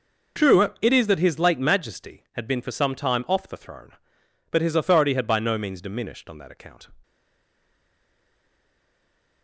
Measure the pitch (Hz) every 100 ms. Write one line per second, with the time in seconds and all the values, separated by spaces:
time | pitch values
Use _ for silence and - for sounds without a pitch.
0 | _ _ _ - 302 185 202 - 233 262
1 | 208 180 175 147 175 139 131 190 131 -
2 | - - _ - 113 127 123 - 139 131
3 | 139 123 123 190 - - - 67 - _
4 | _ _ _ _ _ 165 165 160 147 170
5 | 143 131 110 110 113 110 104 92 95 107
6 | 98 - - 78 67 - - 60 - -
7 | _ _ _ _ _ _ _ _ _ _
8 | _ _ _ _ _ _ _ _ _ _
9 | _ _ _ _